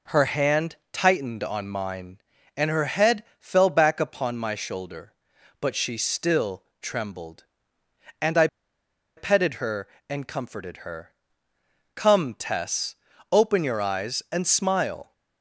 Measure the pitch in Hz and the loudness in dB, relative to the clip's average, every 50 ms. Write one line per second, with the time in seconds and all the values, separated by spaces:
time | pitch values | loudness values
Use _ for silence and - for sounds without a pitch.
0 | _ - - 156 139 - - 151 143 147 147 156 160 165 - _ _ _ - - | _ 2 2 2 2 2 0 0 2 2 2 2 0 -2 -8 _ _ _ -8 2
1 | - 185 190 156 139 123 117 107 98 - 104 107 98 101 98 98 95 95 92 95 | 4 4 4 4 -2 -6 -6 -6 -6 -4 -4 -6 -6 -4 -6 -4 -4 -4 -6 -8
2 | 92 90 90 _ _ _ _ _ _ _ _ - 147 156 156 160 151 131 - 190 | -10 -14 -18 _ _ _ _ _ _ _ _ -2 -2 0 0 0 -2 -2 2 2
3 | 208 226 240 214 _ _ _ _ _ - - 185 190 190 147 165 156 151 156 - | 4 4 2 0 _ _ _ _ _ 0 4 4 4 6 6 6 4 4 4 0
4 | 156 - - - 135 123 120 117 113 110 107 104 - - 104 95 92 87 85 80 | -4 -4 -2 -4 -4 -4 -2 -4 -4 -4 -4 -6 -6 -8 -6 -8 -8 -8 -12 -14
5 | 85 - _ _ _ _ _ _ _ - _ _ - 135 120 - - - 120 110 | -14 -16 _ _ _ _ _ _ _ -20 _ _ -4 -4 -2 -2 -4 -4 -4 -4
6 | - - - - - 170 165 151 113 101 92 92 _ _ _ _ - - - 123 | -4 -4 -4 -2 0 0 2 2 0 0 -4 -8 _ _ _ _ -14 -6 -6 -4
7 | 110 101 92 90 85 80 82 - _ _ _ _ _ _ _ _ _ _ _ _ | -6 -6 -8 -10 -12 -12 -14 -20 _ _ _ _ _ _ _ _ _ _ _ _
8 | _ - - _ 156 160 160 170 160 160 _ _ _ _ _ _ _ _ _ _ | _ -20 -8 _ -4 0 4 4 4 2 _ _ _ _ _ _ _ _ _ _
9 | _ _ _ - - - 202 196 185 160 127 - 131 113 107 101 98 _ _ _ | _ _ _ -14 2 2 4 4 4 0 0 -4 -6 -4 -4 -6 -8 _ _ _
10 | _ - 143 143 139 - - 143 123 - - 104 87 90 85 - - 90 85 80 | _ -8 -8 -8 -8 -6 -6 -6 -6 -6 -10 -10 -10 -10 -12 -12 -12 -10 -10 -10
11 | 85 _ _ _ _ _ _ _ _ _ _ _ _ _ _ _ _ _ _ - | -12 _ _ _ _ _ _ _ _ _ _ _ _ _ _ _ _ _ _ 2
12 | - 214 208 190 160 123 107 _ - - 113 90 85 - - - - - - _ | 6 6 6 6 4 -2 -6 _ -6 -4 -4 -4 -2 -4 -6 -6 -6 -8 -10 _
13 | _ _ _ _ - _ - 208 226 220 208 185 160 135 117 107 101 98 98 95 | _ _ _ _ -4 _ 4 4 6 4 2 0 0 0 -2 -2 -2 -2 -2 -2
14 | 101 117 127 - - _ - 175 180 - - - 190 190 190 185 156 107 85 - | -4 -4 -6 -8 -8 _ -4 -4 0 0 0 0 0 0 0 0 0 -2 -4 -8
15 | - _ _ _ _ _ _ _ | -12 _ _ _ _ _ _ _